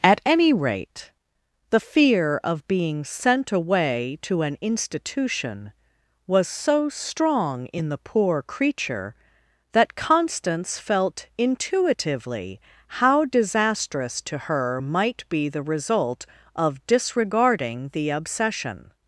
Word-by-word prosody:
At 195 +3 +8
any 320 +3 +6
rate, - - -2 0.6
the 225 - +5
fear 220 - +4
of 165 -4 -3
being 165 -6 -1
sent 250 - +1
away 160 -9 0
to 185 -5 -1
an 145 -2 -3
institution 210 - -3 0.5
was 185 -1 +3
so 295 0 +1
strong 245 - -1
in 160 0 -5
the 145 - -5
poor 185 -9 +1
creature 280 - -3 0.6
that - - +4
Constance 255 - +1
felt 190 -3 -1
intuitively 160 - -1 0.4
how 270 +5 +6
disastrous 215 - 0
to 150 - -7
her 130 -4 -2
might 185 - -1
be 150 -4 -1
the 145 0 -6
result 155 - -2 0.3
of 155 -5 -1
disregarding 225 - +2
the 150 0 -2
obsession. 160 +9 -3
180 Hz, 110 wpm, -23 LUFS, 145-240 Hz, 0.6 s, At